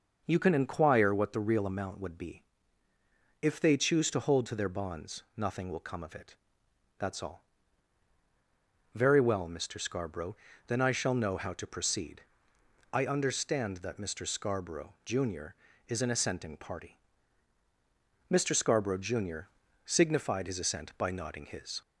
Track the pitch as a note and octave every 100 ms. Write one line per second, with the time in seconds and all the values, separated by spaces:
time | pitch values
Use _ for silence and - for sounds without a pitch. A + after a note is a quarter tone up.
0 | _ _ - E3+ F#3+ D3+ C3 - D3+ A#2+
1 | G2+ G2+ G#2 A#2 G#2 A2 G2 F#2+ G2 F#2
2 | F#2 E2+ E2+ - _ _ _ _ _ _
3 | _ _ _ _ D3+ - E3 C#3 - E3
4 | D3 C3 C3 C3+ A#2+ G#2+ G2 F#2+ G2 D#2+
5 | E2 - _ - G2+ - F#2 E2 - F2
6 | D#2+ G2+ - - _ _ _ _ _ _
7 | G2 - D#2+ E2 _ _ _ _ _ _
8 | _ _ _ _ _ _ _ _ _ A2
9 | B2+ C#3+ A#2+ G#2 E2+ E2 - F2 - F#2
10 | E2 E2+ F2 - - - - A#2+ C3 B2
11 | C3 B2+ G#2+ F#2 F#2+ F2+ - F2+ - -
12 | D#2 - - _ _ _ _ _ _ B2+
13 | C3+ C#3+ C3+ - - D3 G#2+ F2+ F#2 D#2+
14 | G2+ - A2 - G#2+ G2 E2+ D#2 D2 _
15 | - A#2+ B2+ D#2+ D#2 - _ _ - A#2
16 | B2 A#2 - F2+ D#2+ D2+ - F2 - _
17 | _ _ _ _ _ _ _ _ _ _
18 | _ _ _ F3+ - D#3 - A2+ G2 F#2+
19 | F#2+ A#2+ F#2+ D#2+ - _ _ _ - -
20 | E3 D3+ - F#2+ F#2 F#2 F2 - F2+ -
21 | F#2+ F#2 D#2 D2+ D2 - - - _ _